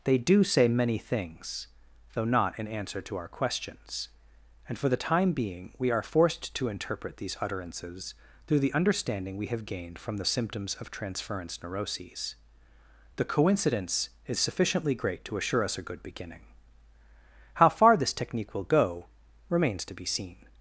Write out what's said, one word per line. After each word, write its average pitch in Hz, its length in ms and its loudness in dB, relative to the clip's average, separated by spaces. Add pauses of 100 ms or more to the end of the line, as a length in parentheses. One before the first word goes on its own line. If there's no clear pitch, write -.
They 135 140 4
do 185 260 6
say 127 240 6
many 120 300 2
things, - 680 -6 (460)
though 113 120 -2
not 113 320 2
in 107 100 -6
answer 104 340 -6
to 98 160 -6
our 85 100 -6
questions, - 800 -6 (580)
and 113 100 -6
for 143 120 0
the 127 80 4
time 175 380 2
being 98 440 -4
we 127 140 2
are 113 100 2
forced - 520 2
to 123 160 -2
interpret - 480 -6
these 98 240 -6
utterances 90 720 -8 (340)
through 147 120 4
the 139 120 2
understanding 110 640 0
we 101 120 -4
have 113 180 -4
gained 87 320 -8
from - 180 -6
the 98 100 -4
symptoms 104 500 -2
of - 140 -12
transference 95 720 -8
neuroses. 90 720 -8 (800)
The 139 100 -2
coincidence 147 880 2 (160)
is 117 120 -2
sufficiently 175 540 0
great 98 320 -2
to 107 120 -4
assure 113 260 2
us 95 160 -2
a 90 80 -10
good - 160 -8
beginning. 85 420 -12 (1080)
How 165 140 8
far 220 280 8
this 139 160 0
technique 117 400 -6
will 98 120 -4
go, 90 420 4 (420)
remains 147 360 0
to 95 100 -10
be 90 100 -10
seen. - 420 -8 (140)